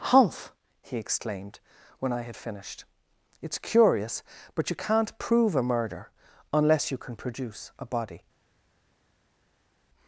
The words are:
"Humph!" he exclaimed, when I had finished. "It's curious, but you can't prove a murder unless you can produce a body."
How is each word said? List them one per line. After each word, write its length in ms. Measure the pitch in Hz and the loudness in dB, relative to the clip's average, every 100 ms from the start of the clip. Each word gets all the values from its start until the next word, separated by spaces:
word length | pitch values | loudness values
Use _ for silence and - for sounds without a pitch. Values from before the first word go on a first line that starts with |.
"Humph!" 460 | - 262 196 - - _ _ _ | 8 6 6 0 -16 _ _ _
he 160 | - 120 | -8 -8
exclaimed, 640 | - - 113 98 98 - _ - - _ | -4 -6 -4 -6 -10 -16 _ -20 -20 _
when 120 | 131 | -4
I 120 | 120 | -4
had 120 | 120 | -6
finished. 520 | 113 120 101 - - - _ _ _ _ _ | -10 -10 -10 -12 -16 -18 _ _ _ _ _
"It's 180 | 156 - | -10 -10
curious, 640 | - 226 214 113 110 - _ - - | 0 6 6 4 -2 -8 _ -20 -8
but 140 | - 151 | -6 -4
you 80 | 165 | -4
can't 420 | - 220 220 - | 0 0 0 -6
prove 380 | - 233 226 156 | 2 4 4 2
a 60 | |
murder 460 | 123 120 113 87 - _ _ _ _ | 2 0 -2 -6 -12 _ _ _ _
unless 360 | 151 151 156 - | 2 4 4 0
you 80 | 135 | -6
can 200 | - 117 | -8 -8
produce 560 | 127 120 120 - - - | -8 -6 -8 -8 -18 -14
a 60 | |
body." 380 | 120 120 110 87 _ _ _ _ _ _ _ _ _ _ _ _ _ _ _ _ _ _ | -6 -4 -4 -10 _ _ _ _ _ _ _ _ _ _ _ _ _ _ _ _ _ _